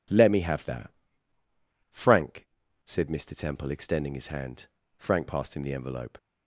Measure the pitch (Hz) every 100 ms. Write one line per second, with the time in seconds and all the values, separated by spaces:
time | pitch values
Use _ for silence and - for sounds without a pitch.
0 | _ 104 110 101 85 73 - 62 - _
1 | _ _ _ _ _ _ _ _ _ -
2 | - 104 71 - _ _ _ _ - -
3 | 80 78 - - 78 71 69 71 - 80
4 | 71 67 - 73 65 64 - _ _ _
5 | - 90 - 71 69 76 69 67 64 62
6 | 60 - _ _